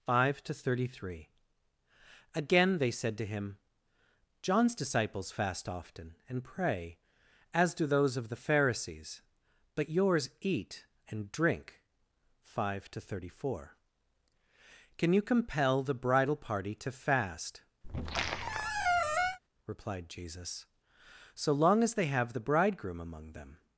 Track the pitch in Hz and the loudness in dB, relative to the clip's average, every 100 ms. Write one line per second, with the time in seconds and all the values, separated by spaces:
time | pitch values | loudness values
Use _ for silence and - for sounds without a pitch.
0 | - 123 131 139 - 117 135 123 127 - | 2 4 4 0 -6 -4 -2 0 -2 -4
1 | 92 85 78 _ _ _ _ _ _ _ | -10 -10 -16 _ _ _ _ _ _ _
2 | - - _ 160 143 180 185 180 123 - | -20 -20 _ -6 4 4 6 4 0 0
3 | 117 107 104 104 101 101 _ _ _ _ | -4 -2 -4 -4 -6 -10 _ _ _ _
4 | _ _ _ _ - 202 240 233 147 123 | _ _ _ _ 2 4 4 2 -2 0
5 | 107 101 92 - 98 90 - 90 - - | 0 -4 -6 -2 -2 -2 -6 -8 -10 -16
6 | 80 85 - 127 127 - 175 98 82 - | -16 -18 -10 -10 -8 -4 -2 -2 -6 -14
7 | _ _ _ _ _ 165 175 - 151 143 | _ _ _ _ _ 2 2 2 2 4
8 | 143 127 113 120 - 147 139 113 - 78 | 4 0 -6 -8 2 4 4 2 -6 -12
9 | 80 - _ _ _ _ _ - 151 160 | -14 -18 _ _ _ _ _ -6 -2 2
10 | 196 170 127 _ 196 143 87 - - _ | 4 2 0 _ -2 -2 -4 -14 -20 _
11 | - 110 101 - 165 90 - - _ _ | -10 -8 -8 0 2 0 -8 -20 _ _
12 | _ _ _ _ _ - 101 98 - 110 | _ _ _ _ _ -2 -2 -4 -8 -14
13 | - 98 87 - 139 95 69 _ _ _ | -8 -10 -10 -8 -6 -6 -10 _ _ _
14 | _ _ _ _ _ _ - - _ - | _ _ _ _ _ _ -20 -20 _ -2
15 | 170 190 208 240 233 151 131 135 135 127 | 2 2 4 0 2 2 4 2 0 -2
16 | 123 131 135 151 - 101 95 107 135 123 | 4 4 4 -2 -2 -4 -4 -6 -10 -6
17 | - 131 98 82 - - _ _ - - | 0 0 0 -6 -12 -14 _ _ -10 -8
18 | - - - - 906 855 855 831 719 698 | -4 -4 -4 -6 -6 -6 -4 -2 0 0
19 | 622 622 740 740 _ _ - 104 - 95 | 0 -2 -2 -6 _ _ -14 -10 -8 -8
20 | 85 - 87 87 85 - - _ _ _ | -10 -12 -12 -12 -12 -14 -16 _ _ _
21 | - - - - - 143 165 214 233 220 | -20 -20 -20 -4 0 4 6 6 4 2
22 | 160 135 117 120 110 151 196 196 95 85 | 0 2 0 -2 2 4 4 0 -8 -8
23 | 85 80 78 76 71 80 _ | -8 -10 -12 -14 -16 -20 _